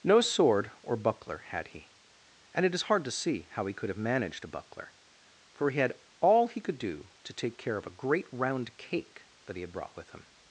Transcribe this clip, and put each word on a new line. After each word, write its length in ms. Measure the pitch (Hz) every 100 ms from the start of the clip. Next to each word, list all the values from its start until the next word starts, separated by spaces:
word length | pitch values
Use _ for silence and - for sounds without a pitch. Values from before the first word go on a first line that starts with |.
No 160 | 170 220
sword 520 | 233 - 151 101 104 -
or 140 | -
buckler 480 | 117 110 - - 76 -
had 200 | 90 80
he, 220 | 80 - - _ - - - -
and 100 | -
it 80 | 180
is 160 | 175 -
hard 160 | 208
to 60 | 135
see 360 | - - 107 -
how 160 | - 98
he 60 |
could 160 | 101 104
have 100 | 95
managed 440 | 110 127 92 -
a 40 | 80
buckler, 460 | 73 - - - - _ _ _ _ _
for 160 | - 143
he 80 | 135
had 160 | 127 - - _
all 260 | 175 226 233
he 120 | 233
could 200 | 202 147
do 280 | 104 76 - -
to 100 | -
take 260 | - 123 -
care 180 | 127 107
of 80 |
a 60 | 92
great 340 | 92 131 151 -
round 440 | 120 131 135 117 -
cake 480 | - 170 - - - _
that 100 | -
he 60 | 92
had 100 | 87
brought 240 | 87 76
with 140 | - -
him. 160 | - - - -